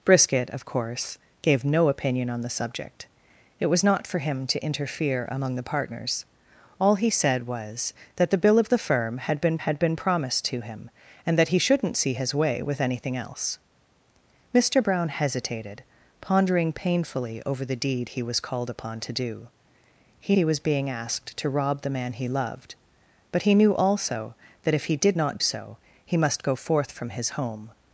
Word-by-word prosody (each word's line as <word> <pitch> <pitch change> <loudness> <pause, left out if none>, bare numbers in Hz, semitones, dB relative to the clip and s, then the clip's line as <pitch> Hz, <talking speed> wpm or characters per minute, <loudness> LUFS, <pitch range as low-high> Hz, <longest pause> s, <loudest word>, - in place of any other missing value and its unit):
Brisket, 135 -9 +7
of 140 -3 -9
course, 120 -1 -4 0.2
gave 140 -6 +4
no 155 +3 +4
opinion 125 -3 0
on 120 0 -4
the 120 - -5
subject. 120 0 -6 0.5
It - - +1
was 175 +4 +4
not 200 -1 +3
for 180 - -2
him 135 -4 -3
to - - 0
interfere 140 -3 -2
among 135 -1 -3
the 125 - -5
partners. - - -3 0.5
All 200 +2 +6
he 225 +3 +1
said 130 - +2
was, 120 -1 -5 0.2
that 180 -1 +2
the 195 - +5
bill 210 +4 +6
of 225 -2 +4
the 245 - +4
firm 120 - 0
had 150 +3 -2
been 160 0 +1
had 155 -2 -2
been 160 0 +1
promised 165 -10 0
to 125 -2 -1
him, 110 0 -12 0.4
and 165 0 +2
that 165 -1 +5
he 180 +2 +4
shouldn't 270 +7 +3
see 135 - +2
his 130 +2 -2
way 155 +1 +1
with 145 -1 -3
anything 130 -1 -2
else. 120 - -4 1.0
Mister 245 +2 +5
Brown 185 -7 0
hesitated, 125 -7 -4 0.4
pondering 185 -4 +3
painfully 150 - -3
over 135 -1 -3
the 130 0 -3
deed 125 -2 -2
he 125 - -5
was 120 0 0
called 125 -2 -5
upon 115 -1 -9
to 120 - -6
do. 115 -1 -5 0.7
He 200 - +2
he 190 -4 +5
was 155 -2 +1
being 140 -3 0
asked 115 -2 -5
to 150 - -2
rob 140 0 -1
the 140 - -4
man 125 -2 -4
he 125 0 -5
loved; 130 -3 -5 0.6
but 175 - 0
he 205 0 +6
knew 210 -1 +7
also, 190 - 0 0.3
that 160 -1 +2
if 150 - -2
he 160 - 0
did 200 +5 +4
not 155 -4 -1
so, - - -1 0.3
he 175 - -1
must 150 -3 +1
go 135 - +2
forth 145 +1 -1
from 120 - -8
his 120 -1 -3
home. 110 -5 -6
140 Hz, 190 wpm, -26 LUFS, 125-170 Hz, 1.0 s, Brisket